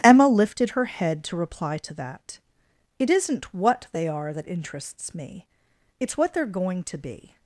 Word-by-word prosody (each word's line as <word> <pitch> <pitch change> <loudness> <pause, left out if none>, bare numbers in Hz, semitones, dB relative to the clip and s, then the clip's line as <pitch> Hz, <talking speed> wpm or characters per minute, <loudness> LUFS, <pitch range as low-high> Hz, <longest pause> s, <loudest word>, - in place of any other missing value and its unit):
Emma 255 +4 +12
lifted 220 -1 +3
her 255 +1 +1
head 165 -9 -3
to 180 - -6
reply 160 -2 -4
to - - -11
that. - - -11 0.6
"It 260 - +1
isn't 350 - +2
what 235 +7 +2
they 165 0 -2
are 150 -1 -5
that 155 +1 -9
interests 145 -6 -8
me. - - -13 0.5
It's 255 +2 -3
what 335 +3 +2
they're 330 -4 0
going 185 -3 -3
to - - -7
be." 135 -7 -14
185 Hz, 175 wpm, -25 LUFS, 160-250 Hz, 0.6 s, Emma